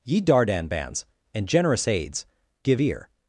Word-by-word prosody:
Ye 155 - +1
Dardan 105 - +3
bands, 75 -6 -5 0.3
and 105 -3 -5
generous 170 - +3
aids, 80 -10 -2 0.4
give 135 0 +3
ear! 145 -2 -1
115 Hz, 145 wpm, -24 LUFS, 85-140 Hz, 0.4 s, Dardan